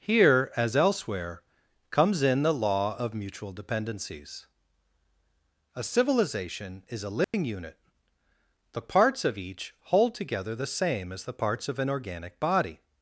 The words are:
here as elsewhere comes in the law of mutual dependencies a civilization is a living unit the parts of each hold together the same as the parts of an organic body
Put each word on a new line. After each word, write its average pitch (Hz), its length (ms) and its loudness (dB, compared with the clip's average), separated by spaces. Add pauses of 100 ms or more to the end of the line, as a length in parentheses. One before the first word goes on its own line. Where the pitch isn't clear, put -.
here 160 520 6
as 117 200 0
elsewhere 101 680 0 (480)
comes 170 320 4
in 135 180 4
the 156 140 2
law 104 420 2
of 113 180 -4
mutual 101 380 -8
dependencies 101 960 -8 (1300)
a 127 80 -6
civilization 117 1040 0
is 104 160 -8
a 101 120 -6
living 175 300 0
unit 90 340 -8 (920)
the 117 80 -6
parts 214 440 2
of 107 140 0
each 92 340 -10 (120)
hold 220 280 4
together 110 400 -4
the 131 140 -4
same 104 440 -2
as 95 120 -10
the 123 100 -8
parts 110 340 -2
of 131 120 -4
an 135 100 0
organic 92 500 -6
body 151 400 0 (220)